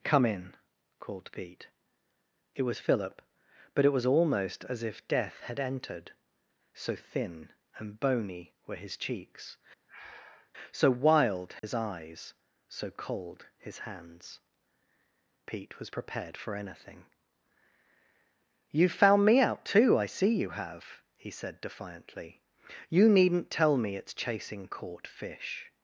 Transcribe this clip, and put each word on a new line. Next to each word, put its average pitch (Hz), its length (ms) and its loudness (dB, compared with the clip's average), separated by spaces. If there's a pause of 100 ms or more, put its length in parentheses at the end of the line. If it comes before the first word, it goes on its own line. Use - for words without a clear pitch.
"Come 135 220 4
in," 92 300 -4 (440)
called 98 320 -12
Pete. 90 360 -14 (880)
It 135 80 -2
was 120 160 0
Philip, 104 420 0 (540)
but 139 100 4
it 143 80 6
was 123 120 0
almost 127 600 2
as 117 160 -6
if 113 260 -8
Death 113 340 -2
had 120 180 -6
entered, 127 520 -6 (640)
so - 220 -6
thin 87 560 -8 (260)
and 107 220 -10
bony 104 560 -2 (100)
were 104 100 -6
his 95 220 -10
cheeks, - 600 -10 (1160)
so - 180 4
wild 123 640 4
his - 200 -8
eyes, 87 600 -6 (340)
so - 220 -8
cold 90 560 -8 (120)
his - 220 -14
hands. 85 600 -14 (1040)
Pete 104 320 -10
was 113 120 -12
prepared 95 500 -8
for 104 180 -8
anything. 90 500 -14 (1600)
"You've 170 220 4
found 202 340 8
me 233 140 8
out, 131 260 2
too, 214 320 6
I 104 80 2
see 208 280 0
you 113 160 0
have," 87 520 -10 (160)
he 107 120 -12
said 92 300 -10
defiantly. 87 800 -12 (480)
"You 202 220 6
needn't 185 400 6
tell 156 260 4
me 104 200 0
it's - 180 -12
chasing 101 520 -8
caught 90 400 -10
fish." - 680 -12 (100)